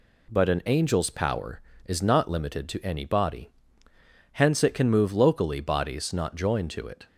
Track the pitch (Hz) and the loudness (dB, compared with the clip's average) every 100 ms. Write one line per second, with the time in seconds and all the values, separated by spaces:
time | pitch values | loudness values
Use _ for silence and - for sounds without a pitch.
0 | _ _ - 110 92 87 - 143 160 98 | _ _ -4 2 4 2 2 0 2 2
1 | 85 - 73 60 55 - - - - 87 | 0 -2 -2 -2 -8 -14 -18 -20 -6 -2
2 | 98 143 - 85 76 - 69 - 95 78 | 2 2 2 -4 -4 -6 -8 -8 -6 -6
3 | 71 104 90 62 - _ _ _ _ _ | -2 0 0 -4 -16 _ _ _ _ _
4 | _ _ _ - 147 151 147 - 127 107 | _ _ _ 2 2 4 0 2 4 4
5 | 101 98 139 156 80 71 71 73 73 65 | 4 4 4 4 -4 -4 -2 -2 -2 -6
6 | - 90 82 85 95 113 82 - - - | -6 -4 -4 -2 -2 -2 -4 -8 -12 -16
7 | - | -20